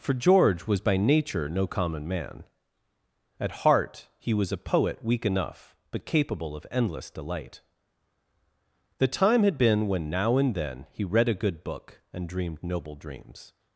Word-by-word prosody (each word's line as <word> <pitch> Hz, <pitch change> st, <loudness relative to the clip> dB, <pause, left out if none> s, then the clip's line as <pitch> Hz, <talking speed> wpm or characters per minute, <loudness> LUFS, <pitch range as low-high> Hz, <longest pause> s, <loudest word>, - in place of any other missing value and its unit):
For 135 Hz, -, -1 dB
George 125 Hz, -, +5 dB
was 105 Hz, -4 st, 0 dB
by 100 Hz, -3 st, +2 dB
nature 110 Hz, -, +2 dB
no 95 Hz, +5 st, -1 dB
common 80 Hz, -5 st, -3 dB
man. 90 Hz, -6 st, -6 dB, 1.0 s
At -, -, -4 dB
heart -, -, +3 dB
he 115 Hz, -, -3 dB
was 100 Hz, -3 st, 0 dB
a -, -, -1 dB
poet -, -, 0 dB
weak 115 Hz, +1 st, -1 dB
enough, 95 Hz, -2 st, -3 dB, 0.2 s
but -, -, -6 dB
capable 85 Hz, -, -1 dB
of 75 Hz, -, -12 dB
endless 120 Hz, -4 st, -2 dB
delight. 80 Hz, -2 st, -8 dB, 1.4 s
The 130 Hz, -, +4 dB
time 205 Hz, -, +4 dB
had 200 Hz, -7 st, +3 dB
been 110 Hz, -4 st, +4 dB
when 85 Hz, -6 st, -2 dB
now 105 Hz, +8 st, +2 dB
and 135 Hz, -3 st, +3 dB
then 70 Hz, -7 st, -6 dB
he 105 Hz, -, -5 dB
read 115 Hz, +5 st, +3 dB
a -, -, +3 dB
good 95 Hz, -5 st, -3 dB
book -, -, -10 dB
and 90 Hz, -2 st, -7 dB
dreamed 90 Hz, -3 st, -5 dB
noble 85 Hz, -4 st, -5 dB
dreams. 75 Hz, -2 st, -14 dB
95 Hz, 165 wpm, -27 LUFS, 85-120 Hz, 1.4 s, George